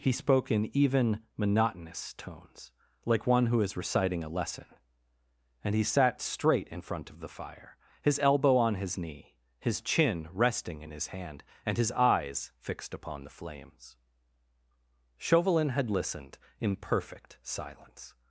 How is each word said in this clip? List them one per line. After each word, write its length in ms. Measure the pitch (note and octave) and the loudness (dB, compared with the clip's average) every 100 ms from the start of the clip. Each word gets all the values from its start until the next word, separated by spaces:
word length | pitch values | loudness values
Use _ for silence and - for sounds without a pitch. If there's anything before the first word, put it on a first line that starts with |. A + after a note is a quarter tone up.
He 100 | C3+ | 0
spoke 380 | A#2+ - C3 - | 0 4 2 4
in 260 | G#2+ A2 | 0 2
even, 460 | C#3+ C#3+ C3 A#2 G#2 _ - | 2 4 4 2 0 _ -2
monotonous 760 | G#2 G#2 A2 F2+ E2 - - | 2 4 2 0 -12 -12 -12
tones, 560 | - - E2 - - - _ _ _ | -12 -12 -12 -16 -20 -20 _ _ _
like 220 | A#2 A2+ - | 0 0 4
one 180 | B2 | 4
who 160 | A#2 A#2 | 4 2
is 160 | G2+ F#2 | 0 -2
reciting 460 | - G#2+ F#2+ F2 | 0 2 2 0
a 60 | D#2 | -2
lesson; 360 | E2+ E2+ - - - _ _ _ _ _ _ _ _ | -4 -4 -8 -16 -20 _ _ _ _ _ _ _ _
and 120 | G#2+ | -2
he 80 | G#2+ | 0
sat 380 | G#2+ - B2+ - | 2 4 4 2
straight 460 | - - D3+ B2 - | -10 -2 2 2 -2
in 120 | F2 | -12
front 300 | - E2 - | -8 -8 -8
of 80 | E2+ | -12
the 100 | E2 | -12
fire, 480 | - D2+ D2+ - _ _ _ | -10 -12 -14 -20 _ _ _
his 160 | D3 C#3+ | 0 2
elbow 400 | C#3+ C#3 C3+ B2+ | 2 4 6 6
on 160 | A#2 | 4
his 240 | G2 F#2+ F#2 | 0 -4 -4
knee, 400 | E2 D2 - _ _ _ | -6 -10 -16 _ _ _
his 200 | A#2+ A2 | -4 -4
chin 480 | - - C#3+ F2 D#2+ | -2 0 2 0 -6
resting 480 | F#2 B2 - - D#2 | 0 0 0 -8 -10
in 80 | D2+ | -10
his 240 | D2+ - | -10 -8
hand 300 | F#2+ F2 D2 - - G#2+ | -8 -10 -12 -18 -8 -4
and 100 | G2+ | 0
his 140 | A2 | 0
eyes 600 | A#2+ B2 G2 C#2+ C#2 - _ | 4 4 4 0 -8 -10 _
fixed 380 | - - - | -8 -8 -8
upon 300 | - - C#2+ | -10 -8 -10
the 120 | C#2 - | -10 -10
flames. 580 | E2+ D2 C#2 _ - _ _ _ _ _ _ _ _ _ _ _ _ _ | -10 -10 -14 _ -20 _ _ _ _ _ _ _ _ _ _ _ _ _
Chauvelin 520 | - E3+ F3 E3 D3+ | 2 2 4 2 2
had 220 | C3 A#2+ | -2 0
listened 480 | G2 - E2 C2+ - _ _ | -2 -2 -8 -12 -20 _ _
in 180 | G#2+ F#2+ | -4 -4
perfect 600 | - G#2+ - - - - | -2 -2 -2 -18 -18 -20
silence. 720 | - - D2 C#2+ - - - _ _ | -12 -10 -10 -14 -20 -20 -20 _ _